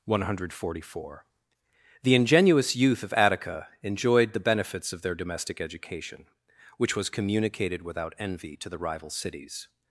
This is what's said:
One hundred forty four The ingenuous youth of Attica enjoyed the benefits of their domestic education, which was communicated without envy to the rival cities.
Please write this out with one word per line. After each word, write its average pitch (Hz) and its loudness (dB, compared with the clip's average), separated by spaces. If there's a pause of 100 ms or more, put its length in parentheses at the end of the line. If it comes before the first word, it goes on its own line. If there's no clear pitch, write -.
One 104 0
hundred 90 -4
forty 82 -8
four 73 -14 (760)
The 127 6
ingenuous 143 6
youth 127 4
of 101 -8
Attica 92 2 (160)
enjoyed 113 2
the 110 -2
benefits 98 -2
of 87 -10
their 90 -2
domestic 87 -6
education, 80 -10 (520)
which - 0
was 101 -2
communicated 101 -2
without 82 -6
envy 87 -8
to - -14
the 85 -10
rival 80 -6
cities. - -10 (240)